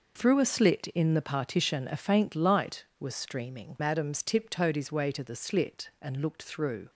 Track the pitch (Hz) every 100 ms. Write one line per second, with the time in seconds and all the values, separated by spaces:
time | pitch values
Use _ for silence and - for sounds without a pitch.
0 | _ - 240 277 262 - 208 - - -
1 | 160 156 - 139 131 180 - 147 131 147
2 | - 208 190 156 170 196 120 - - _
3 | 139 - - 135 120 127 104 139 151 156
4 | 147 147 - 220 - - 170 147 135 151
5 | 143 139 123 117 - 190 - - - _
6 | 143 135 151 - - - 147 110 95